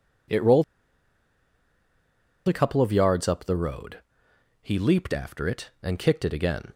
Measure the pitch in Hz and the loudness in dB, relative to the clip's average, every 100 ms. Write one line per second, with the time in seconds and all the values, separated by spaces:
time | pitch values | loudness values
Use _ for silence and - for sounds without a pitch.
0 | _ _ _ 107 110 135 160 _ _ _ | _ _ _ 0 4 4 2 _ _ _
1 | _ _ _ _ _ _ _ _ _ _ | _ _ _ _ _ _ _ _ _ _
2 | _ _ _ _ - - 135 139 117 101 | _ _ _ _ -2 0 0 2 2 4
3 | 95 90 90 85 - 90 80 64 50 - | 4 2 0 -4 -2 -2 -2 -6 -14 -20
4 | _ _ _ _ _ _ - 98 107 185 | _ _ _ _ _ _ -6 -2 2 0
5 | - 71 65 - 73 - - _ 92 90 | -2 -8 -8 -6 -6 -6 -12 _ -6 -2
6 | - 156 85 78 85 78 - | 0 0 -2 -2 -2 -4 -10